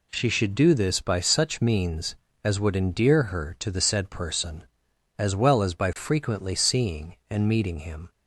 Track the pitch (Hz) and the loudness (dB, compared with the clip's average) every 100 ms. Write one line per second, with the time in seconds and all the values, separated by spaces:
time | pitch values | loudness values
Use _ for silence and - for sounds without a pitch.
0 | _ - 120 - 110 104 165 143 95 - | _ -4 -2 0 0 4 4 6 2 0
1 | - 90 - - 160 - 117 107 90 80 | 0 0 2 0 0 0 2 2 0 -2
2 | 80 - _ _ 107 101 104 95 92 87 | -6 -10 _ _ -2 0 0 2 0 2
3 | 120 156 110 92 76 - 113 92 - 107 | 4 4 2 -4 -6 -6 -6 -2 0 0
4 | 95 - 85 - 85 78 - _ _ _ | -4 -8 -6 -4 -6 -10 -16 _ _ _
5 | _ - 104 95 127 127 95 87 95 - | _ -4 -2 2 4 4 2 0 -2 -2
6 | - 151 139 101 95 90 - 127 113 78 | -2 -2 -2 -4 -4 -2 0 0 -2 -4
7 | 82 - _ 107 104 110 95 82 78 78 | -10 -16 _ 0 2 2 0 -6 -10 -12
8 | 87 _ | -14 _